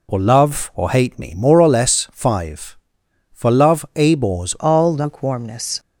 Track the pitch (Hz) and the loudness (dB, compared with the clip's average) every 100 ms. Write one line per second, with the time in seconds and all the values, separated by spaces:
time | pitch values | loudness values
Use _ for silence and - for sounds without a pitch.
0 | - 98 98 135 147 147 - - 87 131 | -6 -2 2 4 2 -2 -10 -6 -2 0
1 | 123 - 64 85 127 165 165 117 127 - | 0 -4 -14 -2 4 6 6 4 0 -2
2 | - - 131 101 82 76 - - _ _ | -6 -4 -2 -2 -6 -12 -18 -20 _ _
3 | _ _ _ - 120 123 151 165 - - | _ _ _ -4 0 4 4 2 -4 0
4 | 151 156 110 90 87 - 156 160 170 151 | 0 2 -2 -4 -6 -4 0 2 2 -2
5 | 147 - 135 127 113 110 - - _ _ | -6 -6 -6 -6 -10 -12 -10 -10 _ _